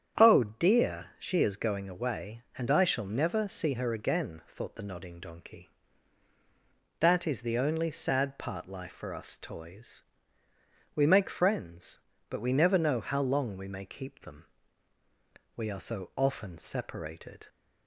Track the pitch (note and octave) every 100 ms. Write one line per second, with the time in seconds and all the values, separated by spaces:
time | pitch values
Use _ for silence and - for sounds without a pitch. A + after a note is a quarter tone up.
0 | _ - A3+ F3 A2 - E3+ A#3 A2 E2+
1 | - - - F#3 A2+ G2 A2+ G2+ G2 F#2
2 | B2 F#2 F#2 A#2 _ - B2 D3+ F#3 -
3 | G2 A2 E3 A3 G#3 - D#3 A#2+ B2 A2+
4 | C3 E3+ A#2 D#2+ - - A2+ - G2+ F2
5 | F2 E2+ F2+ E2+ - F2+ - _ _ _
6 | _ _ _ _ _ _ _ _ _ _
7 | E3+ F3 E3 B2 A#2 A#2 C#3+ D#3+ E3 -
8 | - C3+ C3+ - - F#2 F2 F#2+ F2+ -
9 | G2+ E2 - - - F#2 E2 G2 - -
10 | _ _ _ _ _ _ _ _ _ -
11 | D3 G3 - - F#3 G#3 E2+ F2 - -
12 | _ _ _ A2+ A#2+ C3 F3 F#3 D#3 B2
13 | - C#3 C3+ C#3+ B2 F#2+ G2 G2 G2+ -
14 | C#3 _ - C#2+ - _ _ _ _ _
15 | _ _ _ - _ - A2 F#2+ - G#2
16 | F2+ - C3+ - F#2+ F2 - C3 - G#2
17 | D#2+ E2 - - - _ _ _